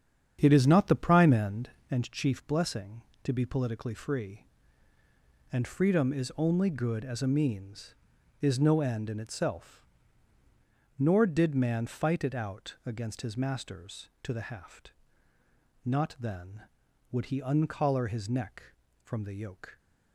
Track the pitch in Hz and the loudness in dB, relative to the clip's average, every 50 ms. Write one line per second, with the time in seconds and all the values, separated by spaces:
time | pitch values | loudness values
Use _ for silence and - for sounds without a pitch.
0 | _ _ _ _ _ _ _ - - 143 143 143 123 135 160 196 - - 151 - | _ _ _ _ _ _ _ 4 6 8 8 8 8 8 6 6 6 4 0 0
1 | - - 175 175 175 156 123 110 107 101 101 110 123 - - _ _ _ 135 123 | 4 6 8 8 8 8 8 6 2 -2 -4 -8 -10 -10 -14 _ _ _ -2 -2
2 | 120 - - - - 143 120 - _ - 147 160 175 - - 107 95 98 107 117 | -2 -4 -6 -2 0 0 -2 -2 _ -4 -2 -2 -2 -2 -4 -8 -10 -10 -16 -18
3 | - _ _ _ _ - 127 131 123 120 - 135 127 117 113 - - 127 107 - | -18 _ _ _ _ -4 -2 -2 -2 -2 -2 -4 -2 -2 -4 -6 -8 -8 -8 -8
4 | - - 143 131 107 95 101 - _ _ _ _ _ _ _ _ _ _ _ _ | -4 -4 -4 -4 -4 -8 -12 -18 _ _ _ _ _ _ _ _ _ _ _ _
5 | _ _ _ _ _ _ _ _ _ _ - 123 123 - - - 185 196 185 170 | _ _ _ _ _ _ _ _ _ _ -4 -4 -4 -4 -2 0 2 4 4 4
6 | 135 127 143 139 127 131 - - 156 165 170 180 196 196 156 127 123 120 113 110 | 2 2 0 -2 -4 -6 -4 -2 0 2 2 2 0 0 0 -2 -2 -2 -2 -4
7 | 107 131 120 113 135 131 139 151 156 135 107 95 98 98 101 - - - - _ | -4 -6 -6 -2 -2 0 2 2 2 0 -2 -4 -10 -16 -18 -18 -20 -20 -20 _
8 | _ _ _ _ _ _ _ _ - 143 127 127 147 156 156 156 147 127 113 110 | _ _ _ _ _ _ _ _ 0 0 2 4 4 4 4 4 2 -2 -2 -4
9 | 110 107 107 107 113 - - - 170 143 92 82 - - - - _ _ _ _ | -4 -6 -6 -8 -8 -10 -4 -2 -2 -2 -2 -6 -14 -20 -20 -20 _ _ _ _
10 | _ _ _ _ _ _ _ _ _ _ _ _ _ _ _ _ _ _ _ - | _ _ _ _ _ _ _ _ _ _ _ _ _ _ _ _ _ _ _ 0
11 | 135 156 180 214 226 190 147 156 170 160 143 131 127 120 117 113 117 117 - - | 2 4 6 4 4 4 4 2 0 2 2 0 0 0 0 -2 -4 -6 -4 -2
12 | - 156 170 170 - 131 139 123 110 101 95 - _ - - _ _ 127 110 113 | -2 0 0 0 -2 -6 -4 -6 -8 -8 -10 -12 _ -18 -18 _ _ -10 -8 -6
13 | 117 110 104 - - 117 101 120 131 135 135 120 - - 98 90 87 90 - - | -8 -8 -8 -8 -10 -8 -4 -4 -4 -4 -4 -6 -8 -12 -14 -14 -14 -18 -18 -18
14 | - _ _ _ - - 123 110 98 - 120 98 90 - - - _ - _ _ | -20 _ _ _ -8 -8 -8 -6 -8 -10 -12 -14 -16 -20 -20 -20 _ -20 _ _
15 | _ _ _ _ _ _ _ _ _ _ _ _ _ _ _ _ _ 123 127 139 | _ _ _ _ _ _ _ _ _ _ _ _ _ _ _ _ _ -2 -2 -2
16 | 156 - - - 117 113 98 87 87 92 101 107 - _ _ _ _ _ _ _ | -2 -4 -6 -10 -8 -8 -8 -8 -14 -16 -18 -18 -20 _ _ _ _ _ _ _
17 | _ _ - 123 117 - 131 135 131 127 143 151 160 156 - - 151 143 135 131 | _ _ -4 -4 -4 -2 -6 -6 -2 0 2 2 2 0 -2 -2 0 0 0 0
18 | 123 101 113 117 98 104 123 131 104 - _ - - - _ _ _ _ _ _ | -2 -2 -4 -6 -4 -2 -4 -4 -4 -6 _ -20 -20 -20 _ _ _ _ _ _
19 | _ - - 110 104 101 98 98 110 101 90 _ - - - _ _ _ _ _ | _ -8 -8 -6 -6 -8 -10 -10 -10 -12 -12 _ -20 -20 -20 _ _ _ _ _
20 | _ _ | _ _